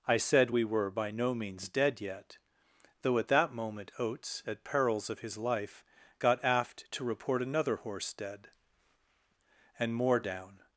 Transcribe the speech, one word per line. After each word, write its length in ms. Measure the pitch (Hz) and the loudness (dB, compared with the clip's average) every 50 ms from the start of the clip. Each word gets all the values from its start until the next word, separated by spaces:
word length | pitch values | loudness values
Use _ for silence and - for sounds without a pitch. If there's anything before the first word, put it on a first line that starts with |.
| _ | _
I 100 | - 120 | 2 2
said 340 | 110 - - - 139 127 120 | 2 4 4 6 6 6 6
we 160 | 120 120 113 | 4 0 2
were 260 | 104 110 110 101 98 | 2 0 0 0 0
by 200 | 95 107 107 104 | -4 -4 -4 -4
no 240 | 107 113 123 127 127 | -2 -2 -2 0 0
means 340 | 117 110 101 95 92 - 95 | -2 -4 -6 -8 -10 -12 -4
dead 320 | - 135 139 143 123 101 | 0 2 2 2 2 -2
yet, 360 | 107 98 95 98 - _ - - _ _ _ _ _ _ _ _ - _ _ _ | -8 -8 -8 -10 -12 _ -20 -20 _ _ _ _ _ _ _ _ -20 _ _ _
though 160 | - 131 123 117 | 0 2 2 2
at 80 | 110 - | 4 4
that 240 | 135 147 170 156 | 4 4 4 2
moment, 380 | 123 117 113 110 107 104 98 - - - | -2 -6 -6 -6 -6 -10 -12 -12 -6 -4
Oates, 440 | 127 110 123 143 - - - - - | -4 -4 -4 -6 -10 -10 -12 -8 -8
at 160 | - 107 - | -8 -8 -8
perils 460 | _ - - 143 131 120 110 107 - - | _ -2 0 2 2 2 0 0 -2 -6
of 120 | 110 - | -8 -8
his 160 | - 110 98 | -8 -10 -8
life, 480 | 107 110 123 123 107 101 - - - _ _ _ _ - - _ _ | -4 -2 -2 -2 -2 -4 -8 -12 -20 _ _ _ _ -20 -20 _ _
got 240 | - 120 123 123 - | 4 4 4 4 2
aft 460 | 127 123 123 120 - - - - _ | 2 2 2 0 -2 -12 -20 -14 _
to 120 | - - 135 | -10 -6 -4
report 380 | 120 110 - - - 131 123 | -4 -4 -4 -2 0 0 0
another 360 | 123 131 143 156 151 139 110 | 0 0 0 0 0 0 -2
horse 360 | - - 117 101 92 - - - | -4 -4 -10 -8 -8 -8 -8 -8
dead; 360 | - 107 98 101 101 104 - _ _ _ _ _ _ _ _ _ _ _ _ _ _ _ _ _ _ _ _ _ _ _ _ _ | -8 -10 -10 -10 -12 -16 -20 _ _ _ _ _ _ _ _ _ _ _ _ _ _ _ _ _ _ _ _ _ _ _ _ _
and 160 | - 120 117 117 | -4 -2 -2 0
more 260 | 117 123 127 123 117 | 0 2 2 2 2
down. 400 | - 98 92 92 95 98 98 95 - _ _ | 2 -2 -6 -8 -10 -16 -20 -20 -20 _ _